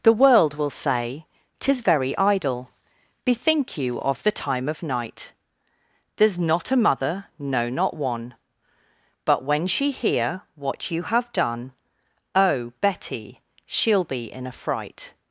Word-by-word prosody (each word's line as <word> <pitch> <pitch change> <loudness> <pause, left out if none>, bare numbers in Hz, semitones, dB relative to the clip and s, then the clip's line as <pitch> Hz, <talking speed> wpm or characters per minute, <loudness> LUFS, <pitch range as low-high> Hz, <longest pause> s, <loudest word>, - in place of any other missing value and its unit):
The 225 - +8
world 230 - +6
will 150 -1 -1
say 125 +6 -2 0.3
'tis 275 -2 +1
very 150 - +2
idle, 145 -11 +1 0.5
Bethink 265 - +1
you 125 -4 -2
of 135 - -2
the 210 - +4
time 130 -8 -2
of 155 0 -4
night; 125 -8 -4 0.8
There's 210 -4 +4
not 165 +5 +1
a - - +4
mother, 190 - +1
no 130 -5 -1
not 130 - 0
one, 125 -5 -4 0.9
But - - +3
when 150 +5 +1
she 280 +10 +2
hear 185 - 0
what 140 +3 -4
you 170 0 -2
have 240 +3 0
done, 120 - -2 0.6
Oh! 140 -12 +3
Betty 200 -2 -2 0.3
she'll 205 -5 +3
be 125 -8 -6
in 130 0 -8
a - - -7
fright. - - -6
155 Hz, 140 wpm, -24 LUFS, 130-205 Hz, 0.9 s, The